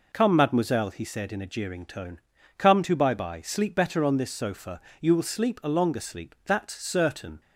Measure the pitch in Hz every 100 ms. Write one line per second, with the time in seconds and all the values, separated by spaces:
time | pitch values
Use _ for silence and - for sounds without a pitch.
0 | _ - 202 165 139 120 113 120 101 -
1 | 110 110 98 104 98 - 98 90 87 -
2 | 90 90 _ _ _ - 196 196 180 160
3 | 139 107 87 85 - - 208 - 175 175
4 | 147 135 123 - 107 95 - 87 - -
5 | 160 170 - - 240 - 151 160 180 123
6 | - 90 82 _ - 202 - - - 180
7 | 160 - 87 78 _